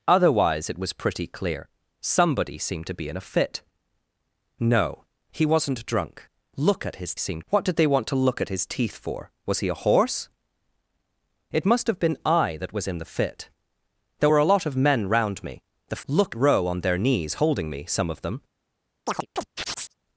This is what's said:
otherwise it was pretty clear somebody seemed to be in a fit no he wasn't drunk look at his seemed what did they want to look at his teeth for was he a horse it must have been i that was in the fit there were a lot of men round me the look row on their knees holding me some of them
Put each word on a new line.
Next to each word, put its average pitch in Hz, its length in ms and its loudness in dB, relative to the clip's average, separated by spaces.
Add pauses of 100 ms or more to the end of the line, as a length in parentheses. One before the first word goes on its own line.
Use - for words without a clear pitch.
otherwise 110 600 4
it 85 100 -6
was 92 140 -4
pretty - 340 -2
clear 82 420 -6 (320)
somebody 120 560 0
seemed 80 300 -6
to 87 80 -6
be 76 140 -8
in 80 80 -8
a 92 40 -6
fit - 400 -2 (960)
no 113 460 0 (260)
he - 140 0
wasn't 147 400 0
drunk - 460 -4 (260)
look 170 280 0
at - 100 -6
his 90 200 -8
seemed - 340 -6
what 208 140 2
did 180 120 0
they 160 120 4
want 135 200 2
to 131 160 0
look 127 160 2
at 90 100 -2
his 95 160 -4
teeth - 300 -4
for - 340 -8 (160)
was 98 140 -2
he 95 80 -2
a 85 140 -4
horse 151 480 2 (1200)
it - 140 -2
must 233 220 2
have 202 120 -2
been 160 240 0
i 135 340 2
that 87 160 -6
was 101 140 -2
in 90 100 -4
the 82 140 -8
fit - 380 -4 (680)
there 147 100 4
were 151 160 6
a 175 80 4
lot 196 140 2
of 139 100 -2
men 131 320 2
round 104 340 0
me 69 180 -12 (280)
the - 200 -8
look 175 280 2
row 117 320 2
on 90 140 -2
their 90 180 0
knees 98 360 0
holding 113 340 0
me 73 180 -8
some 87 240 -2
of 80 120 -8
them 95 180 -6 (1800)